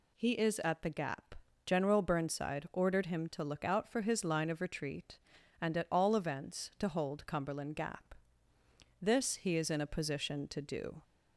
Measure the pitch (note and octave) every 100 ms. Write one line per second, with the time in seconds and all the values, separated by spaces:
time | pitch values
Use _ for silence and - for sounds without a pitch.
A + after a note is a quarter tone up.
0 | _ _ A#3 A#3 A3 G3+ D#3+ D#3+ E3 D3+
1 | C3+ - _ - - _ - F#3 G3 G#3
2 | F3+ E3+ D#3+ - - C#3+ D3+ - F#3 F#3+
3 | E3+ E3+ D#3+ - D3 C#3+ - G3+ - A#3
4 | G#3 A3+ E3+ D#3 D#3 D#3+ F3+ - C#3+ E3+
5 | - - _ - - _ E3+ E3 - F3+
6 | G3 A3 E3+ C3+ - - - _ G#3 E3
7 | C#3+ D3 - D#3+ C#3 C#3+ C#3+ D3+ D#3 -
8 | _ - _ _ _ _ _ _ - _
9 | F#3 B3+ B3+ - F#3+ E3 D#3+ D3+ D3 -
10 | D#3 C#3+ - C#3+ C#3+ - C#3+ C3 - E3
11 | _ _ _